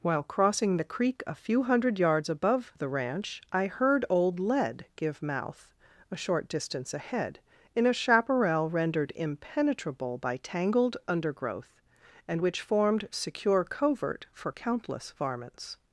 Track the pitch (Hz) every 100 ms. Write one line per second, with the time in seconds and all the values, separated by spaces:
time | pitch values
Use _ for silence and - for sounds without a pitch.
0 | 175 156 143 - 196 202 208 175 - -
1 | 247 254 - 151 - 240 247 247 247 190
2 | 170 156 156 151 190 254 240 _ 139 139
3 | 123 156 208 - - 185 190 - 262 277
4 | - 180 180 175 190 277 143 127 - -
5 | 156 147 147 135 - - - _ - -
6 | _ 185 - 165 - 156 - 135 131 147
7 | - 240 113 71 _ _ _ 226 240 240
8 | - 226 233 262 196 160 160 165 165 160
9 | 147 - 160 147 - - 294 - 160 135
10 | 127 123 131 127 - 175 185 240 247 220
11 | - 175 160 - 123 95 - _ _ _
12 | - - - 165 180 175 - 214 208 220
13 | 208 - - - 208 190 175 - 294 269
14 | 143 - - - 156 - - 240 - 123
15 | - _ 139 123 120 - - - _